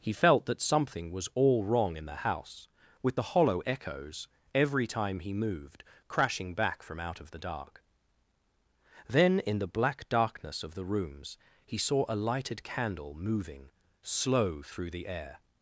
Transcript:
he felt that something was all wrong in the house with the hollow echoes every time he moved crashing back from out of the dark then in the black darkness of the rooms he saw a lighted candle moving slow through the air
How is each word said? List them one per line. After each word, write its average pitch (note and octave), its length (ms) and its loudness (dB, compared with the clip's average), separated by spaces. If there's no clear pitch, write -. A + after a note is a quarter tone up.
he A2 120 -2
felt - 340 6
that B2 120 -2
something C3+ 520 0
was F#2 240 -6
all B2+ 280 6
wrong G2+ 320 2
in D#2 120 -8
the D2+ 80 -8
house - 520 -4
with B2+ 140 0
the B2 80 0
hollow A#2+ 440 4
echoes D2+ 600 -8
every C#3 320 4
time G2 320 -2
he G2 140 -6
moved G2 500 -4
crashing F#2+ 480 -2
back G#2 260 0
from - 180 -10
out E2+ 200 -6
of - 120 -16
the D#2+ 80 -14
dark D#2 460 -10
then F3+ 320 6
in G#2 180 0
the G2 100 -2
black B2 400 -2
darkness A2+ 560 0
of D#2+ 120 -10
the F#2+ 80 -6
rooms E2+ 520 -4
he A2 120 -6
saw C#3 300 2
a A2+ 80 -2
lighted A#2 480 -2
candle D#2+ 500 -4
moving D#2+ 560 -4
slow G2+ 600 0
through F2 300 -8
the F2 160 -8
air D#2 320 -8